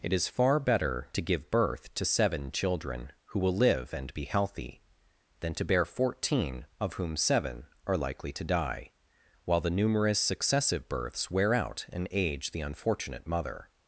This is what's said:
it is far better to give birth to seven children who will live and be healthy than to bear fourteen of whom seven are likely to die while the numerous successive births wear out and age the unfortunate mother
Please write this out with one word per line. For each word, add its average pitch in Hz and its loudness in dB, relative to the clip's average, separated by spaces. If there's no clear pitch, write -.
it - 0
is 90 0
far 131 2
better 78 0
to - 0
give 82 0
birth 98 0
to 95 -2
seven 78 0
children 71 -2
who - -2
will 92 4
live 92 2
and 65 -6
be 71 -4
healthy 95 -4
than 82 -2
to 98 -2
bear 90 4
fourteen 110 -2
of 98 -2
whom 80 -2
seven 71 -2
are 95 2
likely 69 -4
to - -8
die 76 -2
while 85 4
the 85 0
numerous 107 4
successive - 0
births 62 -4
wear 98 2
out 85 -2
and 90 -2
age 82 0
the 82 -4
unfortunate 73 -2
mother 85 -4